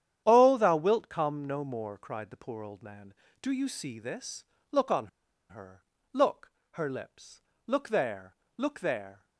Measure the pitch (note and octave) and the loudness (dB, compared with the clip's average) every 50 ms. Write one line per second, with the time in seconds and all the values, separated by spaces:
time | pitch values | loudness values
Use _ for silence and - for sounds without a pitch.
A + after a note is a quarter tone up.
0 | _ _ _ _ _ G#3+ A#3 B3+ B3+ C4 C4+ A#3 A3 F#3 E3 D#3 D#3 G3 A3+ A3+ | _ _ _ _ _ 8 8 10 10 8 6 6 4 4 4 4 4 2 2 2
1 | - _ - E3+ D#3 D3 D3 D3 C#3+ C#3 C#3 C#3+ D3 C#3 B2 A2+ A2 G#2 G2+ - | 0 _ -4 -2 -2 -2 -2 -4 -6 -6 -6 -6 -6 -6 -8 -8 -8 -8 -10 -12
2 | - - B2 A2 G#2+ G#2 B2 _ - - A#2 A2 G#2+ G#2 G#2 G2 A2 G#2 G#2 G2+ | -12 -10 -10 -10 -10 -12 -16 _ -12 -12 -10 -10 -10 -12 -14 -16 -16 -18 -18 -18
3 | G2+ G2 F#2+ _ _ _ _ _ - C4 C4+ C4 C#4 C4 - - - C#3 A2+ A2 | -20 -20 -20 _ _ _ _ _ -6 -4 -4 -2 -4 -6 -6 -8 -10 -10 -10 -8
4 | G#2 B2 D#3+ B3 - - - - _ _ _ _ _ _ - C#4+ - - G3 C#3+ | -8 -8 -8 -8 -10 -12 -14 -14 _ _ _ _ _ _ 0 0 2 2 0 -2
5 | A2+ F#2 _ _ _ _ _ _ _ _ - A2 F#2+ F#2 F#2+ G2 _ _ _ _ | -2 -6 _ _ _ _ _ _ _ _ -18 -18 -16 -18 -20 _ _ _ _ _
6 | _ _ - B3+ C#4+ - - _ - _ _ _ _ _ _ - D#3+ C#3+ C3 A#2 | _ _ 0 2 2 2 2 _ -20 _ _ _ _ _ _ -6 -6 -6 -6 -8
7 | - _ _ - - - - _ _ _ _ _ _ - B3 C#4+ C#4 - A3 F#3 | -10 _ _ -20 -20 -20 -20 _ _ _ _ _ _ -4 -4 -4 -2 0 0 0
8 | C#3 A#2 G2+ F#2+ F#2+ F#2 _ _ _ _ _ - B3 D4 C#4+ - F3+ D#3+ B2+ G#2+ | 0 0 -4 -8 -12 -20 _ _ _ _ _ -6 -6 -6 -6 -4 -4 -2 -2 -2
9 | G2 F#2+ G2 G2 _ _ _ | -6 -12 -18 _ _ _ _